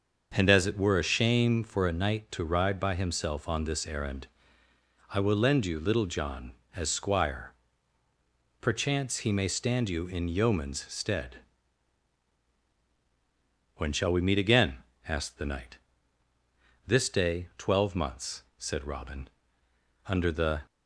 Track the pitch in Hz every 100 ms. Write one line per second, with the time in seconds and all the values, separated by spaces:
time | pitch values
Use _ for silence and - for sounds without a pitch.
0 | _ _ _ - 95 98 92 101 101 92
1 | 87 - 113 120 120 117 110 98 92 82
2 | 101 107 107 - 80 87 95 98 98 90
3 | 92 - 80 73 - 80 78 78 - 73
4 | 71 69 - _ _ _ _ _ _ _
5 | _ 101 98 104 123 143 92 78 85 113
6 | 95 - 73 65 - - _ - 78 -
7 | - 98 78 65 - _ _ _ _ _
8 | _ _ _ _ _ _ - 107 - 143
9 | 131 - 113 101 95 - 123 123 107 82
10 | 90 90 85 85 117 92 69 69 - -
11 | - 92 65 - _ _ _ _ _ _
12 | _ _ _ _ _ _ _ _ _ _
13 | _ _ _ _ _ _ _ _ 78 76
14 | 92 90 92 101 98 123 87 64 - _
15 | - 76 - - 73 67 - - _ _
16 | _ _ _ _ _ _ _ _ - 123
17 | - 101 87 85 90 - - 98 104 90
18 | 71 65 - - _ _ - 76 71 69
19 | 67 69 65 _ _ _ _ _ _ _
20 | - 92 85 80 80 76 - _